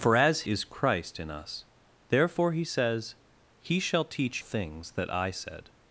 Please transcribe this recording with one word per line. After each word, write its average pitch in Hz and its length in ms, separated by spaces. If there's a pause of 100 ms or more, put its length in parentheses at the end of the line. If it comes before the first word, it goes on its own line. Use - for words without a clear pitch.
For 113 140
as 151 340
Is - 220
Christ 104 520
in 80 120
us, - 340 (460)
therefore 170 440
He 160 120
says, 117 520 (420)
He 175 200
shall 170 260
teach - 360
things 80 580
that 92 160
I 92 160
said. - 400 (200)